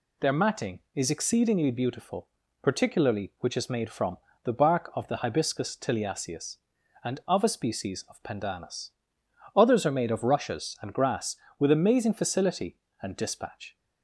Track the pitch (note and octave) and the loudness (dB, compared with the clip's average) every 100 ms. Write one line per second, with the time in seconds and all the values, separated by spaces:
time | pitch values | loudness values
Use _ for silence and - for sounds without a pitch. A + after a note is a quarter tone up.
0 | _ _ C#3 C#3+ G#3+ G#3+ G#2 F2+ _ C#3+ | _ _ 0 2 0 -2 -8 -10 _ -4
1 | C3 D3 - A#3 A#3 G3 D3 A#2+ B2 A#2 | -2 -2 0 2 2 2 0 0 -2 -4
2 | - F#2 _ _ _ _ - - B3+ - | -12 -12 _ _ _ _ 0 2 0 4
3 | C#3 G#2+ F#2+ _ B2 B2+ - A#2+ A2+ - | 2 2 -4 _ -2 -2 -4 -4 -4 -2
4 | G2 F2+ _ _ - A2+ D3+ E3+ - - | -4 -4 _ _ -6 2 4 4 -2 -10
5 | - A2+ A#2+ A#2+ - - B2+ - - A2+ | -6 -4 -2 0 -2 -4 -8 -6 -2 -2
6 | G2+ F#2 - E2 - - _ _ _ _ | -2 -6 -8 -10 -12 -16 _ _ _ _
7 | A#2+ C3+ - F#3 G#3+ - B2 - G#2 F#2 | -8 -8 0 2 2 0 -4 -2 -6 -8
8 | - - - G2+ G2+ F2+ E2+ - - _ | -12 -18 -10 -6 -6 -8 -12 -14 -14 _
9 | _ _ _ _ - - A#3 A#3 D#3 C3+ | _ _ _ _ 0 6 6 6 4 0
10 | A#2 A2 A#2+ C#3+ - E2 - - G2+ - | 0 0 2 2 0 -8 -8 -12 -8 0
11 | C3 G#2+ - - _ _ C#3+ D3+ F#3 B3+ | 0 0 -6 -10 _ _ 4 4 4 4
12 | A3+ G3 E3+ - F#3+ - F2+ _ _ _ | 2 0 -2 0 0 -2 -10 _ _ _
13 | F#2+ F#2 G#2+ - - - - _ _ _ | -10 -6 -6 -6 -10 -12 -20 _ _ _